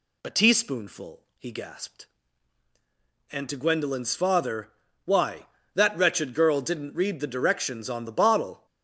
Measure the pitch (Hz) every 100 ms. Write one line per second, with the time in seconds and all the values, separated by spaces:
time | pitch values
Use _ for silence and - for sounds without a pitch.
0 | _ _ 131 - 226 233 - 127 101 -
1 | 90 80 _ _ 123 110 92 78 - _
2 | - _ _ _ _ _ _ _ _ _
3 | _ _ _ 143 135 139 151 160 147 135
4 | 123 - 185 185 127 110 107 _ _ _
5 | - 190 131 82 - _ _ 180 208 165
6 | 180 - 139 123 160 143 131 165 143 143
7 | 196 160 143 127 156 190 - 117 110 120
8 | 113 110 214 214 101 - _ _